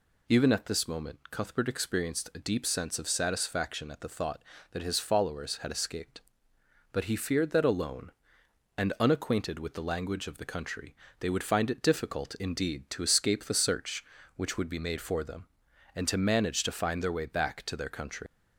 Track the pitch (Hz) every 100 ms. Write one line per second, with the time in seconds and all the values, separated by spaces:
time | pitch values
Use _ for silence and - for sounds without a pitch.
0 | _ _ _ 120 135 107 - 104 - 82
1 | 76 - - - 104 - 127 - - 92
2 | 85 87 - - - 107 - - 82 -
3 | 78 - 87 92 - 87 78 - 76 73
4 | 78 - 80 - - - - - 87 85
5 | - 104 92 73 73 - 71 - - 82
6 | - - _ _ _ _ _ _ _ 98
7 | 95 110 - 143 156 165 151 92 78 64
8 | - _ _ _ _ _ _ - 98 -
9 | 117 151 - 110 - 80 80 - 82 85
10 | 92 95 - - - 87 80 - - _
11 | - _ 92 92 - 107 113 123 - 156
12 | - 76 71 - 92 85 90 69 - -
13 | 85 - 104 104 - 107 - 92 - -
14 | - - - - 87 - 85 85 85 82
15 | - 85 78 90 - _ _ _ - 92
16 | 92 98 98 113 95 - - - 87 85
17 | 90 85 76 85 76 - - 87 69 -
18 | 73 - - _ _